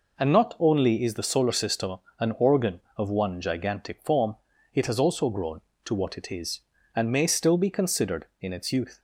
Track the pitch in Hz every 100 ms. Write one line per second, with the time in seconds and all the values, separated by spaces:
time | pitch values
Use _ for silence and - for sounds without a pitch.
0 | _ - 139 185 226 - 165 151 127 110
1 | 120 110 - 131 123 - 104 - 95 92
2 | _ _ 113 - 127 143 113 87 _ -
3 | 101 104 101 90 87 85 101 104 - -
4 | - 151 110 110 _ _ _ - 127 110
5 | 156 - 131 101 82 80 _ _ - 101
6 | 92 - - 92 82 - _ _ _ -
7 | 117 135 165 - 165 175 196 - 185 -
8 | 98 82 - _ 95 90 - 131 123 -